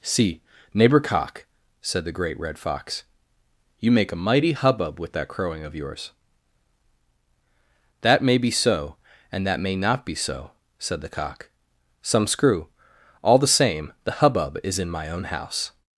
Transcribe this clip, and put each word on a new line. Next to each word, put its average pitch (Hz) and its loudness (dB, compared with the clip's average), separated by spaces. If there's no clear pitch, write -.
See, - 0
Neighbor 120 6
Cock," - -2
said - -4
the 85 -6
Great 82 -4
Red 78 -6
Fox," - -8
you 113 2
make 107 4
a 85 -6
mighty 127 2
hubbub 101 0
with 82 -8
that 76 -4
crowing 80 -6
of 76 -12
yours."" - -10
That 120 6
may 127 4
be 120 0
so, 76 0
and 95 -4
that 87 -2
may 95 -2
not 107 0
be 78 -6
so," 67 -8
said 80 -6
the 78 -12
Cock;" - -10
some 107 2
screw 101 2
all 120 6
the - 4
same, 80 2
the - -2
hubbub 92 0
is 95 -4
in 87 -4
my 78 -6
own 87 -6
house." - -8